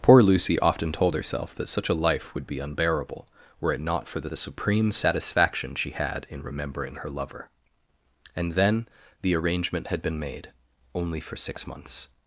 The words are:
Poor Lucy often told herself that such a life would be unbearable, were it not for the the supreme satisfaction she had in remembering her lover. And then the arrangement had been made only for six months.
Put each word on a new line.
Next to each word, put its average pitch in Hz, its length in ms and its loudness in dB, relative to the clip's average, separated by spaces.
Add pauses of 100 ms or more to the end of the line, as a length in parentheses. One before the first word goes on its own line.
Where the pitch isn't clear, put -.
Poor 131 220 10
Lucy 95 360 6
often 82 320 2
told 78 220 2
herself - 420 -4
that - 140 -4
such - 200 -2
a 95 40 2
life 80 400 0
would 69 140 -8
be 69 120 -6
unbearable, 73 680 -4 (320)
were 80 140 0
it 69 80 -6
not 80 260 -2
for - 120 -6
the 76 120 -6
the 71 120 -4
supreme 107 540 0
satisfaction 85 840 0
she - 140 -4
had - 400 -6
in 71 140 -10
remembering 71 520 -8
her - 140 -10
lover. 71 400 -10 (880)
And 87 180 -4
then 107 340 2 (340)
the 90 140 2
arrangement 87 520 -2
had 87 140 -2
been 80 180 -4
made 71 300 -10 (440)
only 85 260 -4
for - 160 -10
six - 320 -4
months. - 400 -8 (180)